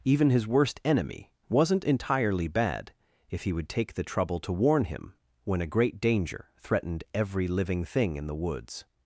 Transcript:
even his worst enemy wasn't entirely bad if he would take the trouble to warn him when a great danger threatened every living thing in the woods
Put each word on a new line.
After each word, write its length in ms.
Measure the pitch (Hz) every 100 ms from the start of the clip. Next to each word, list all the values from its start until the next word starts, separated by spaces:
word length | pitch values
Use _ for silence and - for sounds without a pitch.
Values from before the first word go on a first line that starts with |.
even 260 | 127 143 147
his 180 | 123 110
worst 340 | 127 147 -
enemy 480 | 151 135 71 - - _ _
wasn't 340 | 120 160 190
entirely 640 | - 131 - 135 107 95 82
bad 440 | 101 110 55 - _ _ _ _
if 140 | 87
he 100 | 101
would 160 | 85 78
take 240 | - 113
the 100 | -
trouble 360 | 82 - 85 87
to 120 | -
warn 340 | 90 131 156
him 280 | 107 71 50 _ _ _
when 180 | - 92
a 60 | 85
great 320 | 110 120 -
danger 500 | 117 110 82 - - _
threatened 460 | - 107 - 82 -
every 340 | 104 101 98 92
living 360 | 92 92 90
thing 320 | 82 131 104
in 120 | 73 76
the 80 |
woods 500 | 76 87 65 58 - - _